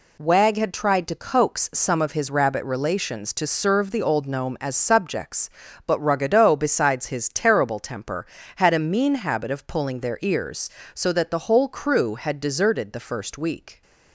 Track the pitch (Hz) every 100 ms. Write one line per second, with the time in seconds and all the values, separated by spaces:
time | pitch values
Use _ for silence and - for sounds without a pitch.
0 | _ _ 156 180 214 214 214 - 208 190
1 | 170 165 - 254 220 - - - - 165
2 | 151 156 135 143 139 135 127 131 151 190
3 | - 110 104 - 151 - 202 196 202 220
4 | 147 151 139 135 131 127 139 131 - 226
5 | 170 113 113 - - - - - - 160
6 | 147 139 139 208 214 147 147 - 147 131
7 | - 127 - - 226 208 123 107 - 110
8 | 104 90 - - - - 180 165 156 202
9 | 277 277 185 113 113 143 - 165 139 127
10 | 123 113 196 156 78 - - - - -
11 | 180 175 160 165 - 226 269 - 285 262
12 | 117 110 156 143 143 139 208 170 104 117
13 | - 117 - - 160 135 - - _ _
14 | _